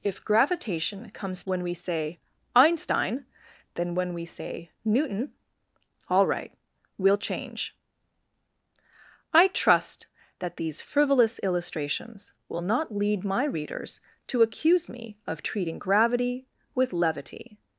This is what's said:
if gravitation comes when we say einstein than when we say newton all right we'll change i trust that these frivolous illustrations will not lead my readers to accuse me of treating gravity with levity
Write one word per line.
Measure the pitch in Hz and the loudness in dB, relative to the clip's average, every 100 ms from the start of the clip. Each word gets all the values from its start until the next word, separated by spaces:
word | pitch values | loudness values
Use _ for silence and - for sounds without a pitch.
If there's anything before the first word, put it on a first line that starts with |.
if | 202 - | -4 -6
gravitation | - 214 262 349 - 165 - 196 196 | 0 2 4 0 -2 -4 -4 -6 -12
comes | - 190 185 | -8 -6 -4
when | - 180 | -2 -2
we | 180 | -2
say | 175 - 165 156 175 _ _ _ | -4 -4 -4 -4 -8 _ _ _
einstein | 240 311 339 - - 139 262 - _ - - _ | 6 6 4 0 0 0 -4 -8 _ -20 -20 _
than | - 175 | -4 -2
when | 175 180 | 0 -2
we | 170 | -4
say | 170 - 160 156 170 _ | -6 -8 -8 -8 -10 _
newton | 220 226 311 202 285 _ _ _ _ _ _ _ - | 2 2 2 -4 -6 _ _ _ _ _ _ _ 0
all | 185 180 | 2 4
right | 127 - _ _ _ _ - | 0 -6 _ _ _ _ 2
we'll | 196 202 | 2 2
change | - 185 - - - _ _ _ _ _ _ _ _ _ _ _ _ _ - _ _ | -2 -6 -6 -8 -10 _ _ _ _ _ _ _ _ _ _ _ _ _ -20 _ _
i | 320 370 | 4 4
trust | - - 170 - - - _ _ _ | 2 4 4 2 -12 -16 _ _ _
that | 175 - | -8 -4
these | 165 147 | -4 -4
frivolous | - 285 277 269 220 - | -2 2 4 4 4 2
illustrations | 196 180 170 160 143 - - - - _ _ | 0 0 -2 -6 -4 -4 -6 -12 -14 _ _
will | - | -4
not | 180 240 - | 0 0 0
lead | 202 208 208 | 0 0 0
my | 196 196 | 0 0
readers | 285 170 - - - - _ _ - | 0 -4 -6 -8 -8 -10 _ _ -4
to | 240 | 2
accuse | 226 - 320 349 - | 2 4 2 2 0
me | - - - - | -10 -12 -10 -8
of | 165 | -6
treating | - 214 165 160 | -4 -2 -4 -4
gravity | 180 202 226 240 247 254 _ _ _ | 0 2 4 2 0 -4 _ _ _
with | - 254 | -2 0
levity | 175 170 151 - - - - _ | 2 0 0 -10 -14 -14 -18 _